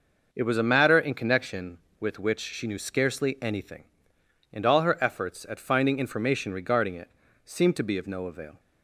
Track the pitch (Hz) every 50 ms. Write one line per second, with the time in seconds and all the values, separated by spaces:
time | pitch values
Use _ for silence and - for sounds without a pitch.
0 | _ _ _ _ _ _ _ - 123 113 117 113 113 117 123 135 147 151 160 160
1 | 160 147 123 - 120 113 127 127 - - - 95 90 90 87 - _ _ _ _
2 | 107 104 - - 95 107 110 - - - - - - 110 104 95 - - - 135
3 | 131 135 123 - 143 135 131 - 120 113 104 98 - - 82 76 - _ _ _
4 | _ _ _ _ _ _ _ _ _ _ - 104 101 117 139 156 160 170 - -
5 | 127 117 - - 95 90 - - - - 113 - - - 135 127 135 135 139 135
6 | 131 - - 110 110 131 139 - - 107 92 95 90 - 120 117 107 98 90 85
7 | 87 _ _ _ _ _ _ _ _ - - - 175 180 170 - - 104 104 92
8 | 87 98 95 92 92 90 78 82 80 76 76 _ _ _ _ _